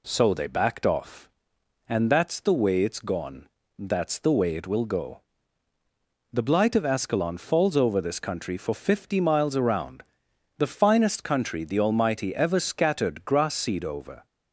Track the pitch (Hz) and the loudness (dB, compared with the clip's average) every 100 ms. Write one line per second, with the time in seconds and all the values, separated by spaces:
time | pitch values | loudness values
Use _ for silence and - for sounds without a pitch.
0 | - - 113 82 71 92 110 - 98 76 | -6 2 2 2 -2 0 0 0 0 0
1 | - - - _ _ _ _ _ - 117 | -4 -20 -20 _ _ _ _ _ -4 0
2 | 113 147 170 - - 160 101 92 104 - | 4 2 0 -2 0 2 2 2 0 -2
3 | 101 92 69 65 - _ _ - 98 95 | -6 -4 -6 -14 -20 _ _ -14 -4 -4
4 | 85 - 156 135 87 80 87 107 113 92 | -2 -2 0 2 2 -2 -4 -4 -2 -4
5 | 65 - _ _ _ _ _ _ _ _ | -4 -14 _ _ _ _ _ _ _ _
6 | _ _ _ 117 117 165 226 226 147 135 | _ _ _ -2 2 2 4 2 0 -2
7 | - 104 85 87 - 160 196 147 123 98 | 0 -2 0 -6 0 2 4 4 2 2
8 | 85 90 - 85 - 90 - 110 - 202 | -2 -6 -6 -8 -6 -6 -4 -4 -2 -2
9 | - 190 170 151 147 135 120 98 71 - | -2 -2 2 2 0 0 0 0 -4 -14
10 | - _ _ _ _ - 147 - 208 226 | -20 _ _ _ _ -4 -4 2 4 4
11 | 214 - - 139 117 82 80 98 104 113 | 2 -2 -2 -2 -2 -6 -2 0 2 2
12 | 113 110 98 - 165 185 - - 160 147 | 2 0 -4 -2 0 0 -2 0 0 2
13 | 98 76 - 143 151 - - 90 78 73 | -2 -4 0 2 2 -2 -4 -4 -4 -8
14 | 67 64 _ _ _ | -10 -18 _ _ _